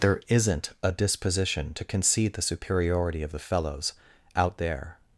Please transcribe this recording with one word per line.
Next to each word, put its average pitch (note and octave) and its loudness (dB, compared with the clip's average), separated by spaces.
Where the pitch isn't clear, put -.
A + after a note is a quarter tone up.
There G2 4
isn't G#2+ 2
a F#2+ 2
disposition F#2 -2
to - -8
concede G2+ 2
the - -6
superiority F2 0
of D2+ -6
the D#2 -8
fellows D#2 -4
Out F2+ 2
There... D#2+ -4